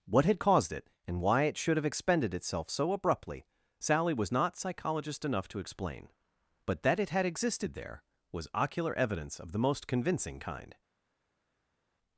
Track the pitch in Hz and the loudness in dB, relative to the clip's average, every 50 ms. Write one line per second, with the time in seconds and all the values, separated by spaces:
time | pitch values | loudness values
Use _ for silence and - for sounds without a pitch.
0 | _ - 92 127 151 180 214 170 - 202 190 160 101 - 78 69 - _ _ _ | _ 4 4 6 6 6 2 2 4 6 6 6 4 2 -6 -10 -10 _ _ _
1 | _ - 87 90 87 98 113 131 147 151 104 - - 170 160 156 143 151 - - | _ -4 -2 2 4 4 4 4 4 2 0 0 0 2 2 2 0 0 -2 0
2 | - - 180 165 127 95 87 90 - - - 85 80 - - - 143 170 196 196 | 2 2 4 4 4 2 0 -4 -4 -2 -2 -2 -2 -4 -2 -2 0 0 -2 0
3 | - 180 139 - - - 73 - - _ _ _ _ _ _ _ - - 151 156 | 2 0 0 0 -2 -10 -10 -10 -12 _ _ _ _ _ _ _ 0 0 2 2
4 | 170 175 151 117 104 90 120 127 160 170 - - - 185 175 - - 156 160 156 | 2 2 2 2 0 2 2 2 2 0 -2 -6 -8 -8 -8 -4 -4 -2 -2 -2
5 | 143 151 143 - - 147 123 98 - - - 104 90 - - - 98 82 67 53 | -4 -6 -8 -4 -2 0 0 -2 -2 -4 -8 -8 -8 -8 -8 -6 -6 -6 -6 -8
6 | - - _ _ _ _ _ _ _ _ _ _ _ - 92 - - 131 165 190 | -14 -18 _ _ _ _ _ _ _ _ _ _ _ -2 -2 2 2 2 4 4
7 | 202 - 156 190 185 180 165 - 233 240 - - 220 175 71 - - - 57 - | 0 0 0 0 0 0 0 -2 -2 -2 -2 -2 -6 -6 -6 -8 -10 -10 -12 -16
8 | _ _ _ _ _ _ - 85 78 - - 104 127 147 - 175 165 156 - - | _ _ _ _ _ _ -6 -6 -6 -4 0 0 0 0 0 -2 -2 0 2 2
9 | 127 110 104 82 76 73 - - - 85 80 104 120 135 143 - - - 127 123 | 2 2 0 -4 -4 -8 -10 -10 -10 -4 0 2 2 2 2 0 -2 -2 -2 0
10 | 120 165 185 - - 82 69 69 - - 73 65 - - - _ _ _ _ _ | 2 0 0 0 -2 -6 -8 -8 -8 -8 -8 -8 -10 -16 -20 _ _ _ _ _
11 | _ _ _ _ _ _ _ _ _ _ _ _ _ _ _ _ _ _ _ _ | _ _ _ _ _ _ _ _ _ _ _ _ _ _ _ _ _ _ _ _
12 | _ _ _ | _ _ _